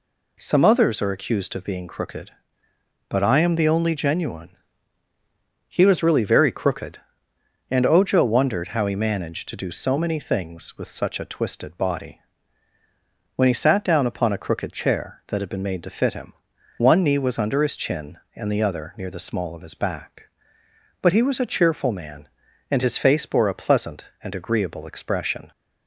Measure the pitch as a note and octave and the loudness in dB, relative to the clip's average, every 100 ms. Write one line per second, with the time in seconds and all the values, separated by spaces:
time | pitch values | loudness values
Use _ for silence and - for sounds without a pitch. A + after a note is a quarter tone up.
0 | _ _ _ _ - C#3 E3+ A#3+ E3+ G#2+ | _ _ _ _ 0 4 6 6 2 2
1 | G2+ F#2+ - G#2+ F#2+ F#2+ F#2+ F2+ F2 - | -2 -4 -2 -2 -2 -6 -4 -6 -6 -8
2 | E2+ E2 E2 _ _ _ _ _ _ _ | -6 -8 -14 _ _ _ _ _ _ _
3 | _ G2 G2+ C#3 F3 E3 D#3 D#3+ E3+ D#3 | _ 0 4 4 2 2 2 2 0 0
4 | C#3+ E3 D3+ E2 E2 _ _ _ _ _ | 0 0 -2 -6 -14 _ _ _ _ _
5 | _ _ _ _ _ _ _ - G3 F3+ | _ _ _ _ _ _ _ 4 4 6
6 | E3 D3 G2+ A#2 D3 - C#3+ - D#2 - | 4 2 4 4 4 2 0 0 -10 -12
7 | _ _ _ _ _ _ _ C3 B2 E3+ | _ _ _ _ _ _ _ 0 4 4
8 | G3 F#3+ B2 A#2 C3+ G2 F2 A2+ G2+ G2 | 4 2 4 2 2 -2 -4 -2 -2 0
9 | A2 G2+ E2 E2 - G2+ F#2 - C3 C#3 | -2 -2 -4 -8 -10 -8 -6 -2 0 0
10 | E3+ D#3+ - A2+ E2 E2 - - F#2 - | -2 -4 -2 -4 -4 -10 -10 -10 -6 -4
11 | G2+ - G2 - A2 - F2+ - F#2+ E2 | -2 -4 -8 -4 -4 -4 -8 -4 -2 -2
12 | D2+ - _ _ _ _ _ _ _ _ | -8 -18 _ _ _ _ _ _ _ _
13 | _ _ _ - C3 A#2+ D3+ G3 G3 D#3 | _ _ _ 2 2 4 4 4 2 2
14 | B2 - A2+ G2+ - A2+ - - C#3+ F#2 | 2 0 0 0 -2 -4 -4 -4 -2 -2
15 | - - - G2+ F#2+ F#2+ G2 F#2 F#2 - | -4 -16 -6 -6 -4 -4 -4 -4 -8 -2
16 | B2 D#2+ C#2+ _ _ _ _ _ A#2+ F3 | -2 -2 -14 _ _ _ _ _ 4 6
17 | E3 C#3+ C3 B2 G#2+ C#3 D3 - - E2 | 4 2 0 0 0 0 -2 -2 -4 -4
18 | D2 E2 _ - G#2 G#2 G#2+ F2 D#2 - | -8 -16 _ -8 -2 0 0 -2 -10 -10
19 | F#2 F2+ - G2 F2 E2+ E2+ - G2 D#2 | -8 -4 -2 -2 -6 -8 -12 -4 -4 -4
20 | - - - _ _ _ _ _ _ _ | -12 -20 -20 _ _ _ _ _ _ _
21 | F3+ F#3+ B3+ C4+ A#3+ - E3+ - C3 G2 | 2 2 0 -2 -2 2 2 2 -4 -4
22 | D2+ D2 C#2+ _ _ _ _ C3 B2 - | -8 -14 -18 _ _ _ _ 0 0 2
23 | C3+ D#3 - C3 G#2+ F#2+ - C3+ - D2 | 2 2 0 0 0 -2 0 0 0 -10
24 | - _ G2+ F#2 F2 A2+ F2+ D#2+ D#2+ - | -18 _ -8 -8 -2 0 0 -6 -10 -10
25 | - F#2+ - - - _ _ _ | -4 -4 -4 -8 -12 _ _ _